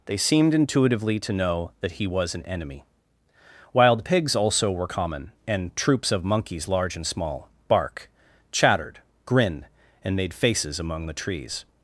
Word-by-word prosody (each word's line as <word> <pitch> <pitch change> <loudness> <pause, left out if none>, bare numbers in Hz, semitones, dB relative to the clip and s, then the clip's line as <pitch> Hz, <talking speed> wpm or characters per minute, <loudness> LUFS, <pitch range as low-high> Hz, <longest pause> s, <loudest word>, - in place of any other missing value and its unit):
They 100 - -4
seemed 155 +9 +5
intuitively 130 -8 +2
to 105 +1 -4
know 85 -3 -2
that 95 -3 -4
he 100 +4 -4
was 90 -2 -2
an 85 -1 -10
enemy. 75 -7 -9 0.9
Wild 125 -2 +6
pigs, 165 -8 +2
also, 105 0 +3
were 90 -1 -3
common, 80 -5 -6
and 95 -5 -3
troops 135 -7 +2
of 95 -4 -1
monkeys, 95 -6 -2
large 95 -2 -1
and 80 -1 -8
small, - - -5 0.2
bark, - - 0 0.4
chattered, - - +3 0.2
grinned, 115 - +1 0.4
and 95 - -2
made 95 -3 -2
faces 100 - +1
among 80 -1 -6
the 80 - -8
trees. - - -6
95 Hz, 155 wpm, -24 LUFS, 85-115 Hz, 0.9 s, Wild